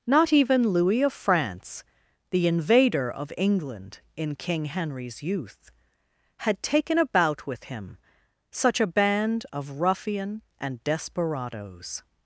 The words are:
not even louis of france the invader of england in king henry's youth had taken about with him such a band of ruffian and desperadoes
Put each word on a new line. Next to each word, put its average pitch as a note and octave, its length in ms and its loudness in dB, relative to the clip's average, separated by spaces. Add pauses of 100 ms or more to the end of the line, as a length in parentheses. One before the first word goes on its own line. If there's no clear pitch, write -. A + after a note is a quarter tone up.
not D4+ 260 4
even B3+ 360 4
louis F#3 340 4
of C#4 100 0
france C3 720 -2 (480)
the F3+ 160 2
invader E3+ 640 4
of C#3+ 260 -8
england C#3 640 -2 (160)
in D3+ 200 -4
king D#3+ 300 -4
henry's C#3 560 -6
youth D#3 500 -6 (680)
had - 260 -2
taken D#4 340 0
about F3 480 2
with C3 200 -8
him G2+ 320 -10 (540)
such - 280 0
a A3 80 2
band G#3 680 0
of C#3+ 260 -6
ruffian G3 640 -2 (180)
and C3 240 -6
desperadoes B2 1200 -4 (220)